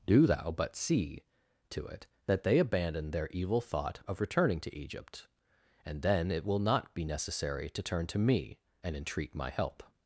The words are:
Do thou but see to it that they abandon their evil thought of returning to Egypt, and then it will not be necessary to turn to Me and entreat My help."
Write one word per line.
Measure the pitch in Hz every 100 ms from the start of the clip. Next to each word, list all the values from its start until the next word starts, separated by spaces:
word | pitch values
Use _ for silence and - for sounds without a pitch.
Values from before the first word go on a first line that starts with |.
Do | - 110
thou | 156 78 78
but | 80 -
see | - - 160 73 - _ _ _ _ _
to | -
it | - - - _
that | - 98
they | 98 135
abandon | 127 92 85 80 78
their | 80 78
evil | 90 92 117
thought | - 80 73 - -
of | 92
returning | 107 - 165 85
to | -
Egypt, | - 71 - - - - _ _ _ _ _
and | - 76
then | 92 95 87
it | 80
will | 98 101
not | 104 127 -
be | -
necessary | 78 73 - - 73 69 78
to | -
turn | - 87 85
to | 104
Me | 113 113 - - _ _
and | 87
entreat | 73 78 - 73
My | 71 65
help." | - 65 - - _